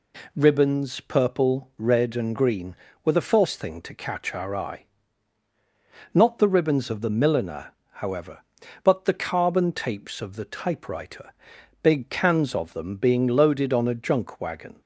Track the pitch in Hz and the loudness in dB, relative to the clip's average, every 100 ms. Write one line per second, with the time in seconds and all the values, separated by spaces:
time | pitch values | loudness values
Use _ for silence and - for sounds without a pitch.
0 | _ - - - 147 147 143 143 135 - | _ -20 -12 4 4 6 2 2 -4 -8
1 | _ 143 127 - 131 131 - - 113 120 | _ 0 0 0 0 0 -6 -6 2 2
2 | 120 120 113 113 131 101 90 90 - _ | 2 -2 -4 0 0 0 -8 -14 -20 _
3 | - 156 - 220 180 - 92 80 - 101 | 0 0 2 2 2 -2 -10 -10 -14 -12
4 | - 95 - 92 95 98 87 87 _ _ | -10 -8 -8 -8 -6 -6 -6 -10 _ _
5 | _ _ _ _ _ _ _ _ _ - | _ _ _ _ _ _ _ _ _ -20
6 | - 165 233 - 208 185 156 143 120 110 | -2 4 4 4 2 2 2 -2 -2 -6
7 | 110 107 147 147 92 76 - _ _ - | -2 2 2 2 -2 -10 -14 _ _ -10
8 | 101 90 85 80 _ _ - - - 185 | -6 -6 -10 -20 _ _ -20 0 2 2
9 | - 185 - 180 175 180 175 - - 104 | 0 -2 -2 0 2 2 -2 -4 -8 -8
10 | - - 104 101 104 - 180 165 - 82 | -12 -12 -10 -10 -12 -6 -6 -6 -8 -10
11 | 80 - - _ - - - _ 160 151 | -10 -18 -20 _ -20 -20 -20 _ 2 2
12 | 120 - 180 165 143 95 82 82 82 98 | -4 0 2 2 2 -2 -6 -8 -8 0
13 | 127 123 123 127 151 139 135 123 120 117 | 2 2 2 4 4 4 0 0 0 -4
14 | - 139 - - 82 80 - - | 0 -2 -2 -8 -10 -8 -14 -20